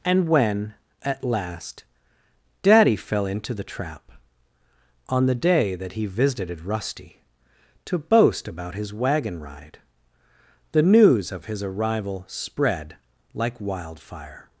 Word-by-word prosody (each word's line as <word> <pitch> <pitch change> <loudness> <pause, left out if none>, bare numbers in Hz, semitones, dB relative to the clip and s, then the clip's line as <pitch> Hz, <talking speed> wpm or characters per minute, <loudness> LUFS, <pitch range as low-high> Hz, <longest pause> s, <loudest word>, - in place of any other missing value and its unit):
And 180 -1 +2
when, 110 -9 +2 0.3
at 135 0 -4
last, 100 -9 -5 0.8
Daddy 210 - +8
fell 100 0 -3
into 105 +4 -5
the 100 -3 -7
trap, - - -11 1.0
on 130 0 +2
the 130 - +2
day 120 - +2
that 95 0 -9
he 110 0 -4
visited 95 - -2
Rusty 105 +1 -7 0.6
to 180 - -2
boast 220 +9 +4
about 90 +1 -9
his 105 0 -7
wagon 130 - -1
ride, 75 0 -16 0.9
the 155 - +4
news 180 - +6
of 90 -3 -9
his 105 -1 -6
arrival 100 -1 -4
spread - - -3 0.4
like 115 +1 -4
wildfire. 90 -5 -10
105 Hz, 125 wpm, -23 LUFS, 95-135 Hz, 1.0 s, Daddy